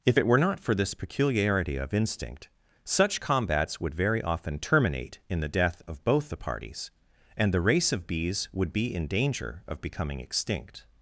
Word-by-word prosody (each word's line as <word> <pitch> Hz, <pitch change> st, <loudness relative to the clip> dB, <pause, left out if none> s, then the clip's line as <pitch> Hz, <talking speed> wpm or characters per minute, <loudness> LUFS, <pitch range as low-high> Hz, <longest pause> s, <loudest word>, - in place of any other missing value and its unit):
If 125 Hz, -, +6 dB
it -, -, +5 dB
were 120 Hz, +1 st, +7 dB
not 190 Hz, +8 st, +3 dB
for 115 Hz, -, 0 dB
this 100 Hz, -1 st, 0 dB
peculiarity 100 Hz, -, +1 dB
of 70 Hz, +6 st, -6 dB
instinct, 105 Hz, -, -2 dB, 0.4 s
such 195 Hz, +1 st, +4 dB
combats 95 Hz, -, 0 dB
would -, -, -4 dB
very 105 Hz, +5 st, +1 dB
often 80 Hz, -3 st, -4 dB
terminate 65 Hz, -3 st, +2 dB
in 85 Hz, -, -3 dB
the 75 Hz, -, -2 dB
death 90 Hz, +2 st, +1 dB
of 80 Hz, -2 st, -12 dB
both 150 Hz, 0 st, +2 dB
the -, -, -6 dB
parties, -, -, -7 dB, 0.4 s
and 105 Hz, -3 st, +2 dB
the 90 Hz, -, +3 dB
race 165 Hz, -, +4 dB
of 90 Hz, -2 st, -3 dB
bees 85 Hz, +2 st, -1 dB
would 95 Hz, 0 st, -2 dB
be 115 Hz, +3 st, -1 dB
in 80 Hz, -4 st, -3 dB
danger 135 Hz, -, -1 dB
of -, -, -8 dB
becoming 70 Hz, -2 st, -6 dB
extinct. -, -, -3 dB
95 Hz, 185 wpm, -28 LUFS, 80-120 Hz, 0.4 s, were